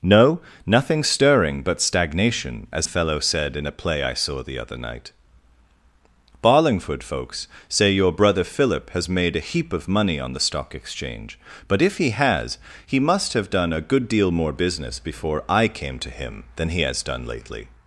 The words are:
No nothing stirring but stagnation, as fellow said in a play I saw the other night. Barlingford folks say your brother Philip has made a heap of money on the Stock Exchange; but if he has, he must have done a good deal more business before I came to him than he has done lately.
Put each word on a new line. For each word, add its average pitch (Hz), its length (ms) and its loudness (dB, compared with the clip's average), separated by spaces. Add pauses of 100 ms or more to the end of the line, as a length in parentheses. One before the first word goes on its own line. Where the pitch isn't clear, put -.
No 117 360 8 (260)
nothing 147 380 2
stirring 101 580 4
but 85 180 -2
stagnation, 82 920 -2
as 80 160 -4
fellow 80 360 -2
said 73 380 -2
in 73 80 -6
a 73 60 -4
play 76 320 -4
I 64 100 -4
saw 65 300 -6
the 65 160 -10
other 58 180 -12
night. 60 340 -12 (1300)
Barlingford 117 580 4
folks - 460 -8 (220)
say 101 220 4
your 95 200 4
brother 95 320 2
Philip 104 480 -2
has 87 180 -4
made 90 260 0
a 80 120 -4
heap - 260 -4
of 80 140 -6
money 95 320 0
on 64 140 -8
the 65 60 -8
Stock - 360 -4
Exchange; 57 640 -12 (280)
but 101 140 2
if 196 160 2
he 143 140 2
has, 101 480 0 (260)
he 135 140 0
must 170 340 0
have 104 160 -2
done 87 240 0
a 80 80 -2
good 127 260 0
deal 101 240 2
more 82 220 0
business 76 460 -4
before 78 500 -6
I 110 200 2
came 67 300 -8
to - 120 -10
him 55 320 -12 (140)
than 82 120 -2
he 87 120 -2
has 65 200 -2
done 62 240 -8
lately. 57 440 -12 (180)